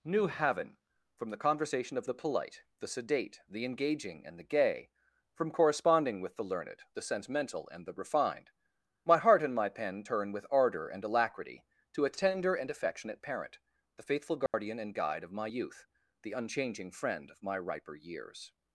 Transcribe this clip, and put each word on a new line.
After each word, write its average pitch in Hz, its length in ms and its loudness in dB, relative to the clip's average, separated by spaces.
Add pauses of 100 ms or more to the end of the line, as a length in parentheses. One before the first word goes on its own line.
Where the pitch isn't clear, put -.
NEW 196 220 2
HAVEN. 139 520 0 (380)
From 113 140 -6
the 104 80 -6
conversation 147 580 0
of 120 120 -2
the 123 80 -2
polite, 123 480 -2 (160)
the 107 80 -8
sedate, 123 600 -2
the 110 180 -6
engaging, 127 600 -4
and 85 140 -14
the 87 40 -14
gay, 101 460 2 (420)
from - 200 -4
corresponding 151 720 4
with 90 160 -6
the - 60 -4
learned, 90 360 -4 (160)
the - 80 -6
sentimental, 117 680 -4
and 87 140 -12
the 90 80 -8
refined, 95 560 0 (560)
my 165 140 8
heart 185 240 8
and 135 100 -2
my 107 160 2
pen 101 340 -4
turn 104 300 -2
with 101 220 -6
ardor 107 340 4
and 95 160 -6
alacrity 107 600 0 (280)
to 147 120 2
a 139 60 2
tender 190 420 2
and 165 160 -2
affectionate - 540 -6
parent, 117 340 -8 (380)
the - 80 -18
faithful 147 340 -2
guardian 113 420 -2
and 104 140 -8
guide 82 300 -2
of 87 100 -12
my 107 140 -4
youth, 110 400 -6 (380)
the 107 100 -8
unchanging 113 580 -4
friend 80 400 -4
of - 100 -20
my 98 160 -2
riper 80 380 -6
years. 76 560 -12 (220)